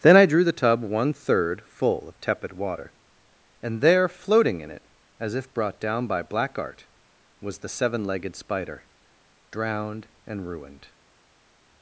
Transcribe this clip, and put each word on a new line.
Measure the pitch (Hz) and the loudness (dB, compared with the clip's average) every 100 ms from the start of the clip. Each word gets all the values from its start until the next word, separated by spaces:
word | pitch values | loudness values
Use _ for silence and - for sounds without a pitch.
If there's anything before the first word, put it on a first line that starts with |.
Then | 151 190 | 10 10
I | |
drew | 185 156 | 8 6
the | 170 | 2
tub | - 120 117 | 2 2 2
one | 110 107 131 | 0 -2 -2
third | - - 107 85 92 | -2 0 2 2 -4
full | - - 127 80 80 | -10 -2 0 0 -6
of | - | -8
tepid | - 107 101 | -4 -4 -6
water. | 92 98 80 69 _ _ _ _ _ _ _ | -8 -8 -8 -12 _ _ _ _ _ _ _
And | 117 113 | -8 2
there | 147 185 185 | 4 4 0
floating | - - 220 165 87 | -4 2 4 4 -2
in | 76 | -8
it | 80 _ _ _ _ | -16 _ _ _ _
as | 110 | -6
if | 120 127 | -6 -6
brought | - 104 - | -4 -4 -4
down | 107 113 120 | -4 -4 -2
by | 90 | -4
Black | 85 107 135 - | -2 -4 -4 -6
Art | 69 - - _ _ _ _ _ | -10 -12 -20 _ _ _ _ _
was | 101 95 | -12 -10
the | - | -12
seven | - 120 113 101 | -4 -2 -2 -4
legged | 95 92 | -4 -6
Spider, | - - 98 85 73 _ _ _ _ _ _ _ | -12 -6 -4 -4 -12 _ _ _ _ _ _ _
drowned | 107 110 107 107 110 - _ - | -6 -4 -4 -6 -10 -14 _ -12
and | 104 87 | -8 -8
ruined. | 82 69 73 - _ _ _ _ _ _ _ _ _ | -10 -12 -20 -20 _ _ _ _ _ _ _ _ _